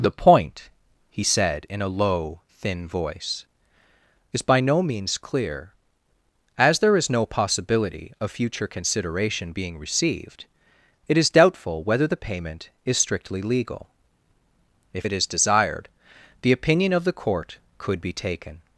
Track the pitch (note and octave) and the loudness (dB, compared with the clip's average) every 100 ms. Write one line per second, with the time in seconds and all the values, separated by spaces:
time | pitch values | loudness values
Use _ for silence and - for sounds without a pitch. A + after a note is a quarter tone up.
0 | G2+ - F3+ D#3+ D2+ - - _ _ _ | 0 4 6 6 4 -12 -20 _ _ _
1 | _ - G2+ - F2+ D2+ - G2+ G2 F#2+ | _ -6 -2 2 0 -2 -8 -6 -4 0
2 | G2+ F2+ D#2 E2+ _ _ G#2 F2 E2+ F#2 | 0 0 -2 -10 _ _ -6 -6 -6 -4
3 | D#2+ D2+ - - - _ _ _ _ _ | -4 -6 -8 -10 -12 _ _ _ _ _
4 | _ _ _ - - B2+ C3 D#3 F3+ A2 | _ _ _ -6 2 2 4 0 0 -4
5 | F#2+ - - C#3 G2 C#2+ E2+ _ _ _ | -6 -8 -4 -4 -4 -6 -12 _ _ _
6 | _ _ _ _ _ - C3+ E3 G#3+ G3 | _ _ _ _ _ 2 4 4 2 2
7 | - A#2+ A2 - G2+ - F2+ A2+ G2+ D#2 | 2 0 0 -2 -2 -2 0 0 0 -6
8 | E2+ - G#2+ - A#2+ - G#2 G2+ F2 A2 | -16 -8 -8 -4 -4 -4 -6 -4 -4 -4
9 | F2 E2+ G#2+ - F2 D#2+ F2+ D#2+ D2+ - | -4 -2 -2 -4 -6 -6 -8 -10 -6 -2
10 | D#3+ G2 - - - _ _ _ _ _ | -2 -2 -10 -20 -20 _ _ _ _ _
11 | - D#3 D#3 D#3+ F3+ - - D#2+ E2+ B2+ | 0 2 6 8 8 6 -6 -4 0 2
12 | D#3 E3+ - F#2 E2 D#2+ - _ - B2+ | 2 -2 -4 -6 -6 -10 -16 _ -4 0
13 | - F#2+ - F#2+ G#2 B2+ A#2+ - - _ | 0 -2 -4 -6 -2 -2 -2 -10 -14 _
14 | _ _ _ _ _ _ _ _ _ F#2 | _ _ _ _ _ _ _ _ _ -6
15 | G#2 G2 - F2 G#2+ G#2 F#2+ - - _ | -4 -2 -2 0 4 4 2 -4 -12 _
16 | _ - - _ B2+ B2+ - D#3+ F#3+ F3+ | _ -20 -20 _ 2 2 2 2 2 2
17 | F3 - - F2+ - - _ _ - F#2 | 0 -2 -2 -2 -4 -18 _ _ -4 -4
18 | F#2 - G2 F2 F2 D#2 _ | -4 -6 -6 -6 -10 -18 _